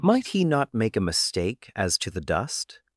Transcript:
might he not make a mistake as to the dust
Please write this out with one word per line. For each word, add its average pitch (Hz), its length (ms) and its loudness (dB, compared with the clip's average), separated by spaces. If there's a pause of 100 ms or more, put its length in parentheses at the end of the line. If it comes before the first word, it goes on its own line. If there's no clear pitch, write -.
might 240 240 4
he 190 180 2
not 143 280 0
make 110 220 0
a - 60 2
mistake - 720 -2
as 95 240 0
to - 120 -6
the 90 100 -6
dust 82 600 -4 (160)